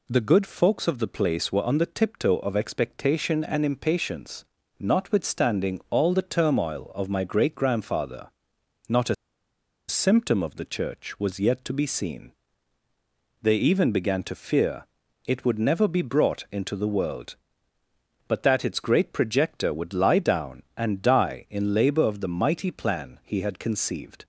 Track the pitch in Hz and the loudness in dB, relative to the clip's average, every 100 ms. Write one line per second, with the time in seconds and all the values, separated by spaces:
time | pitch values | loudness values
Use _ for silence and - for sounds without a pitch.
0 | _ 123 107 180 196 - 180 214 - 123 | _ 0 4 4 4 2 2 2 -4 -2
1 | 113 - 95 82 - 98 90 147 165 - | -6 0 0 0 0 -2 0 0 -2 0
2 | 220 _ 104 90 101 98 - - 117 - | -2 _ 0 0 0 -2 -4 -4 -4 -2
3 | 135 156 - 156 156 147 147 135 156 175 | -2 -2 -2 -2 -2 -2 -2 -2 -2 -2
4 | - 78 - - _ _ _ _ 98 160 | -4 -8 -10 -18 _ _ _ _ 0 0
5 | - 202 - - 131 104 95 92 - 123 | 2 -2 -2 0 2 2 0 -4 -2 2
6 | 165 185 - - 156 127 82 73 - 101 | 2 0 -2 0 2 2 0 -6 -10 -6
7 | 95 98 90 104 139 - 131 117 - 82 | -2 -2 0 0 0 0 0 0 -2 -4
8 | 69 64 - _ _ _ _ _ - 120 | -4 -8 -16 _ _ _ _ _ 0 0
9 | 120 110 _ _ _ _ _ _ - - | 2 -4 _ _ _ _ _ _ -8 -2
10 | - 226 - 107 80 82 82 - 80 62 | 4 4 4 0 0 -6 -10 -4 -4 -6
11 | - - 101 92 104 127 - 139 147 - | -14 -4 -4 0 0 0 -4 -4 -4 -4
12 | 87 64 58 _ _ _ _ _ _ _ | -6 -8 -16 _ _ _ _ _ _ _
13 | _ _ _ _ 110 107 131 190 147 98 | _ _ _ _ 2 4 4 4 2 2
14 | 95 95 - 92 - 147 90 67 - _ | 0 -2 -4 -10 0 2 2 -2 -14 _
15 | _ _ - 131 123 107 117 170 208 175 | _ _ -4 0 0 2 0 2 2 0
16 | 131 139 117 - - 101 95 98 104 101 | 0 2 2 0 -8 -8 -6 -4 -2 0
17 | 82 65 62 - _ _ _ _ _ _ | -2 -4 -12 -20 _ _ _ _ _ _
18 | _ _ _ 110 139 131 120 - - 123 | _ _ _ 0 2 2 0 -4 2 2
19 | 190 - 113 120 160 _ 90 76 85 92 | 2 -2 0 2 0 _ -4 -2 -4 2
20 | 95 175 151 87 69 64 _ - 113 98 | 4 4 2 -2 -4 -14 _ -6 -4 0
21 | 113 127 87 64 - 104 101 101 131 143 | 4 4 2 -4 -8 -4 0 2 2 2
22 | 123 104 95 87 123 170 185 - 110 85 | 0 0 -4 0 0 0 -6 -4 -4 -2
23 | 65 64 _ 101 101 92 117 107 - 82 | -6 -18 _ -4 -4 -6 -6 -4 -4 -6
24 | 60 - | -10 -18